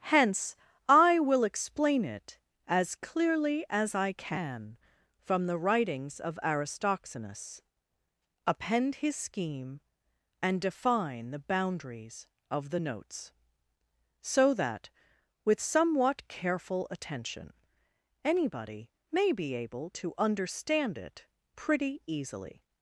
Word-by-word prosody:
Hence, 260 -11 +4 0.3
I 335 +4 +10
will 270 -6 +4
explain 285 +4 +1
it 105 - -10 0.3
as 180 0 +2
clearly 320 -2 0
as 210 0 0
I 195 0 +1
can 125 - -7 0.4
from 185 -1 0
the 175 -1 -1
writings 170 - 0
of 165 0 -6
Aristoxenus, 145 - -3 0.9
append 245 +5 +1
his 295 +1 -2
scheme, 140 -8 -6 0.6
and 185 +1 +1
define 185 - -1
the 145 +1 -10
boundaries 140 - -4 0.2
of 145 0 -4
the 175 - 0
notes, 140 - -7 0.9
so 270 +1 +5
that - - -4 0.5
with 215 0 +4
somewhat 295 -4 +3
careful 185 +1 -3
attention 145 -10 -8 0.7
anybody 115 - -1 0.2
may 375 +2 +4
be 150 - -4
able 120 +6 -7
to 175 -2 -7
understand 215 - 0
it - - -14 0.3
pretty 290 -1 -1
easily. 130 -12 -8
185 Hz, 105 wpm, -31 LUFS, -, 0.9 s, I